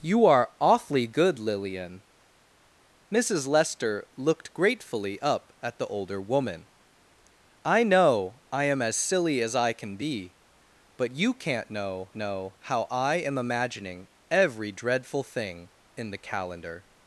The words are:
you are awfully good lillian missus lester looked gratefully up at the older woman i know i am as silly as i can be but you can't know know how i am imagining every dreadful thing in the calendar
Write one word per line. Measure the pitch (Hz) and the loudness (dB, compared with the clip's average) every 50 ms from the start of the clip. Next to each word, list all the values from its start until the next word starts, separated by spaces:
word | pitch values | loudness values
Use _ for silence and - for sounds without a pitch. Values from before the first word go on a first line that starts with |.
| - | 0
you | 160 202 240 226 | 2 4 6 8
are | 180 147 123 117 - - _ | 8 8 6 4 2 -2 _
awfully | 139 170 226 240 - - 143 135 120 | 4 6 6 4 2 0 2 2 2
good | 113 110 143 165 190 156 | 2 2 4 4 4 2
lillian | 113 107 110 104 101 98 98 95 92 90 87 90 92 _ _ _ _ _ _ _ _ _ _ _ _ _ _ _ _ _ _ _ _ _ _ | 0 -2 -2 -2 -2 -4 -6 -6 -8 -8 -10 -12 -18 _ _ _ _ _ _ _ _ _ _ _ _ _ _ _ _ _ _ _ _ _ _
missus | 202 240 233 - 214 156 131 | 0 0 2 2 0 -2 0
lester | 135 147 151 160 - - _ 127 110 104 101 - _ _ | 4 4 4 4 2 -2 _ -2 -2 -2 -4 -8 _ _
looked | - 131 156 160 - - - | -2 0 0 0 0 -4 -16
gratefully | _ - 175 208 - 220 - - - 110 101 98 101 - | _ 0 2 2 2 0 -8 -8 -6 -4 -4 -4 -6 -2
up | 135 147 123 98 - _ - _ | 0 0 0 0 -4 _ -16 _
at | - 120 - | -10 -10 -6
the | - 120 | -6 -6
older | - 104 101 98 90 98 98 | -6 -4 -6 -6 -6 -6 -8
woman | 98 101 127 143 135 107 85 80 87 _ _ _ _ _ _ _ _ _ _ _ _ _ _ _ _ _ _ _ _ | -4 0 0 0 0 -2 -6 -8 -14 _ _ _ _ _ _ _ _ _ _ _ _ _ _ _ _ _ _ _ _
i | 156 180 226 240 | 2 4 4 6
know | 214 185 185 180 151 123 104 95 92 107 - _ _ | 6 6 6 8 6 6 4 0 -4 -8 -16 _ _
i | - 139 143 | -2 0 0
am | 143 143 135 | 2 2 0
as | 120 110 110 | 0 -2 -2
silly | - - - 190 185 175 165 143 123 | -2 -2 0 0 0 2 2 0 0
as | 113 113 113 | 0 0 0
i | 123 120 117 113 | 2 2 0 0
can | - - 104 98 | -4 -10 -12 -8
be | 98 139 156 143 104 90 90 _ _ _ _ _ _ _ _ _ _ _ _ _ | -6 -6 -4 -4 -6 -8 -10 _ _ _ _ _ _ _ _ _ _ _ _ _
but | - 127 120 127 | -4 -4 -4 -2
you | 143 196 247 247 | -2 -2 -2 -2
can't | - - 160 131 110 - - | -4 -4 -4 -4 -4 -6 -6
know | 107 104 101 98 95 92 92 - _ | -6 -6 -6 -6 -6 -8 -10 -10 _
know | 110 107 101 98 95 95 95 - _ | -8 -6 -6 -6 -6 -8 -10 -12 _
how | - - 135 117 107 - | -6 -4 -2 -2 -2 -2
i | 123 127 131 139 156 | -4 -2 -2 0 -2
am | 180 151 139 139 | -2 -2 -4 -4
imagining | 131 120 120 120 120 123 123 - 110 98 92 90 90 98 _ _ _ _ _ | -4 -4 -2 -2 -2 -2 -4 -6 -10 -10 -12 -12 -12 -16 _ _ _ _ _
every | 160 185 196 156 117 110 107 104 98 | 2 2 2 2 0 -6 -8 -8 -8
dreadful | - 117 120 127 131 127 - - 139 131 | -6 -2 -2 -2 -2 -4 -4 -6 -6 -6
thing | - - 127 110 98 87 85 87 - _ _ _ _ _ | -6 -8 -8 -6 -6 -10 -12 -16 -20 _ _ _ _ _
in | - 117 107 | -12 -10 -10
the | 98 | -10
calendar | - - - - 101 92 90 87 85 85 85 82 87 _ _ _ _ _ | -12 -10 -8 -6 -6 -6 -6 -8 -12 -12 -12 -14 -14 _ _ _ _ _